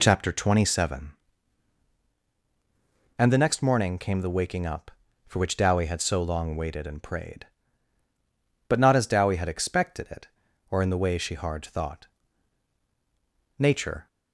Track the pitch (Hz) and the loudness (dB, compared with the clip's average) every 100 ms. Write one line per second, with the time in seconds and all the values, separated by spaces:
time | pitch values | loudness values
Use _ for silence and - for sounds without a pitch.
0 | 113 95 92 - 101 104 101 - 82 67 | 6 4 2 -2 2 2 2 0 -2 -4
1 | 73 _ _ _ _ _ _ _ _ _ | -12 _ _ _ _ _ _ _ _ _
2 | _ _ _ _ _ _ _ _ _ _ | _ _ _ _ _ _ _ _ _ _
3 | _ - 120 131 156 - 135 123 95 90 | _ 2 4 4 2 2 2 2 0 -4
4 | - 95 92 90 90 90 85 76 - - | -2 -2 0 -2 -2 -4 -4 -6 -10 -20
5 | _ _ _ 92 90 - 95 90 82 85 | _ _ _ -4 -2 2 2 2 0 -4
6 | - 92 87 85 82 78 80 76 76 73 | -2 -2 0 -2 -2 -4 -6 -6 -10 -12
7 | - 85 82 - - _ _ _ _ _ | -10 -10 -10 -16 -20 _ _ _ _ _
8 | _ _ _ _ _ _ _ 117 131 135 | _ _ _ _ _ _ _ 4 6 4
9 | 110 104 101 90 82 80 - 175 - - | 2 2 2 0 -4 -6 -2 -2 -2 -8
10 | - - - _ _ _ _ 95 92 92 | -12 -14 -18 _ _ _ _ -2 0 0
11 | 92 87 - 87 85 78 - 92 73 76 | 0 -2 -4 -6 -6 -8 -8 -6 -6 -10
12 | - _ _ _ _ _ _ _ _ _ | -20 _ _ _ _ _ _ _ _ _
13 | _ _ _ _ _ - 143 139 - 78 | _ _ _ _ _ 0 0 2 -4 -8
14 | - _ _ | -14 _ _